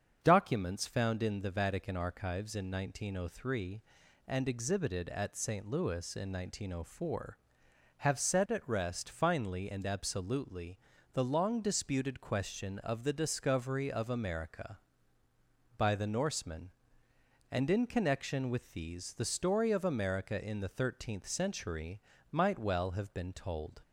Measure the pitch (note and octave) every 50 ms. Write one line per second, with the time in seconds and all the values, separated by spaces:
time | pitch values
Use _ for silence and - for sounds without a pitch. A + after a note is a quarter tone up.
0 | _ _ _ _ _ D#3 F3 G3 - - C3 G#2 F#2 F2 F#2+ - - - - B2+
1 | A#2 A2+ A2+ G#2 A2+ G#2+ G2+ G2 F#2+ G2+ F#2 G#2 G2+ G2 F#2+ F#2 - - F#2+ F2+
2 | F2 F2+ - - - F#2 F2 F#2+ G#2 G#2+ A2 G#2+ F#2+ F#2 F#2+ F#2 F#2+ F#2 - -
3 | A2 G2+ F#2+ F2+ F2+ F2 - - - B2+ C3+ A#2 F#2 F2+ G2 A2+ _ _ - -
4 | - - - _ _ - C3 C3 C3 C3+ B2 A#2 A#2 C3+ F#3+ G3+ E3+ A2 F#2 F2+
5 | F2 - - G2+ G2+ G2 - - - - A2 G2 G2+ G2+ B2 E3 F#3 A2+ E2+ F2
6 | E2+ - - G#2 G2 G2 F#2+ F2+ F#2 F#2 - - G2+ F#2 F2+ E2+ E2 - - -
7 | F3 E3 A#2+ - - - - _ _ _ _ _ - - _ _ - _ _ _
8 | - C#3+ C#3 - - - - F#3 G3+ - A#3 G3+ - - A2+ G2 F2 F2 E2+ -
9 | - - - - D#3+ E3+ F3+ D3 A2 F#2+ F2+ F#2 G2 G2+ G2+ G2 F#2+ G2 G2+ G2
10 | - - - G2+ F2+ F#2+ B2+ C#3+ - - F#2 F2+ E2+ E2+ F#2 _ _ - - -
11 | _ _ - C3+ B2+ B2 C#3 D#3 F3+ G#3+ A#3+ A#3 G#3 G#3 F#3 - - - C#3+ C3+
12 | C3 C#3 B2+ - - - A#2 G2+ F#2+ - - - G2+ F#2+ G2 G2+ - A2 A#2 A2+
13 | A#2+ C#3+ D3 D3 D#3+ D3 - - - C#3+ C3 C3 A#2+ C3 C3+ C3+ C#3 C3+ - A2
14 | A2+ A#2 B2 A#2+ A2+ F#2 E2 D#2+ D#2+ - - - - - - - _ _ _ _
15 | _ _ _ _ _ _ _ _ _ _ _ _ _ _ - - A2+ G#2 G#2 G2
16 | G#2 G#2 G#2+ A#2 C#3+ D#3 - - - F2+ D#2+ D#2+ E2+ F#2 - _ _ _ - -
17 | _ _ _ _ _ _ _ _ _ _ - B2 C3+ C#3+ F#3+ A#3 B3 A#3 - A#3+
18 | G3+ D3 C3+ - - - - C3+ C3 B2 A#2+ A#2+ - - - F2+ D#2+ E2 F2 F2
19 | - - - - A#2 - - - - F3+ G3 A3 A3+ A3+ G#3 F#3+ F3+ F#3 D3 A2
20 | G2 F#2+ F#2 F#2+ - - G#2+ F#2+ - G#2 G#2+ G#2 G2 F2+ - - C3 B2 - _
21 | - - G#2+ F2+ - - - - F3+ G3+ F#3+ - - F#2 E2 D#2 D#2 E2 F#2+ G#2
22 | _ - - - _ _ - D#3 F3+ G#3 F#3+ - A2 G#2 F#2 F2 F2+ F#2+ F2 G#2
23 | G2+ - _ F#2 F2 F#2 F#2 - - F#2+ E2+ D#2 D2+ - - - - _